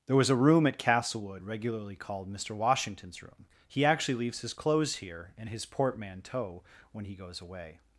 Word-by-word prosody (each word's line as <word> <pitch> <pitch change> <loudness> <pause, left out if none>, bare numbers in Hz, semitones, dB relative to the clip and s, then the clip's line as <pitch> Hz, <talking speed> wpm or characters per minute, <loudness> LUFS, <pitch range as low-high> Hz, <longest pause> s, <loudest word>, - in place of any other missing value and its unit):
There 130 - +2
was 135 -1 +6
a 135 - +6
room 155 +5 +7
at 135 -1 +1
Castlewood 115 -6 0
regularly 110 -1 -7
called 95 -1 -9
Mister 100 +2 -8
Washington's 105 -6 -1
room. - - -22 0.2
"He 140 - 0
actually 155 -2 +4
leaves 120 -1 -4
his 120 - -7
clothes 155 -1 +1
here 90 0 -13
and 110 0 -12
his 115 0 -7
portmanteau 100 -5 -5 0.3
when 105 -1 -10
he 100 -1 -12
goes 90 -1 -12
away. 85 -2 -15
110 Hz, 180 wpm, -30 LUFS, 95-130 Hz, 0.3 s, room